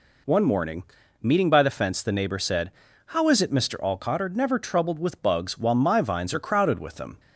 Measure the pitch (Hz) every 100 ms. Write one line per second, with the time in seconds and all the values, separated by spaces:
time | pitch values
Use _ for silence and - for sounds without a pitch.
0 | _ _ - 180 180 98 80 80 - _
1 | _ _ 110 170 180 147 139 - 101 92
2 | - 101 98 95 - 90 85 _ _ _
3 | - 320 320 240 190 135 - - 95 95
4 | - 156 190 196 269 247 - 170 165 156
5 | 170 - 101 85 87 - 113 120 151 220
6 | 123 87 90 156 - 202 190 90 76 -
7 | 64 - _